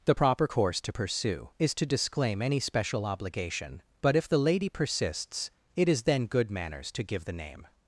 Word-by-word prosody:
The 155 - +6
proper 140 +2 +4
course 95 - +1
to - - -5
pursue - - -2
is 155 -4 +2
to 165 - 0
disclaim 130 -6 0
any 140 +3 +2
special 105 -4 -1
obligation, 95 -3 -5 0.2
but 140 +2 +5
if 160 - +3
the 160 -4 +4
lady 180 +7 +3
persists, 155 -7 -2 0.2
it 180 0 +4
is 155 -9 +4
then 135 -3 +3
good 120 -1 +1
manners 80 -8 -6
to - - -4
give - - -6
the - - -6
name. 80 -3 -11
130 Hz, 190 wpm, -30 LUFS, 100-155 Hz, 0.2 s, The